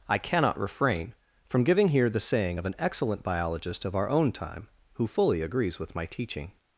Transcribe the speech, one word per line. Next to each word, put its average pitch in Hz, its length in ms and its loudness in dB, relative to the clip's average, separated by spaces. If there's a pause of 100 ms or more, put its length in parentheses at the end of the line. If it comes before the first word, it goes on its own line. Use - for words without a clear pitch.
I 104 100 2
cannot 151 420 0
refrain 104 540 -2 (320)
from 123 180 2
giving 180 260 4
here 131 200 4
the 110 100 0
saying 90 400 0
of 87 80 -6
an 92 120 -2
excellent 131 460 -2
biologist 87 640 -2
of 92 100 -4
our 98 140 0
own 143 220 2
time 82 380 -10 (240)
who 117 140 -2
fully 139 340 2
agrees 120 380 -2
with - 160 -10
my 82 100 -4
teaching. 92 460 -8 (260)